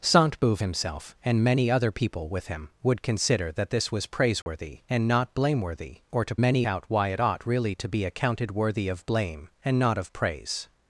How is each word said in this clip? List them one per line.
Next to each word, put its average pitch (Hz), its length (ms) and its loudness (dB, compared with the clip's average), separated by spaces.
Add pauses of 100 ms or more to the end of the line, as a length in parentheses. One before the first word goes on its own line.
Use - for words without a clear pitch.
Sainte 160 360 4
Beuve 113 220 2
himself, 90 640 -4
and 117 180 4
many 123 260 2
other 120 220 2
people 87 380 -4
with 92 180 -6
him, - 220 -8 (160)
would 127 180 2
consider 101 500 0
that - 180 -4
this 117 200 -2
was 104 160 -4
praiseworthy 82 800 -2
and 117 200 2
not 120 260 0
blameworthy, 98 680 -2 (100)
or 113 120 0
to - 140 -4
many 123 260 4
out 95 240 -2
why 104 200 2
it 95 100 -2
ought - 260 0
really 117 300 0
to - 120 -8
be 101 160 0
accounted 113 480 -2
worthy 104 380 0
of 90 160 -6
blame 87 420 -2 (160)
and 131 160 2
not 117 180 2
of 92 140 -8
praise. - 560 -6 (220)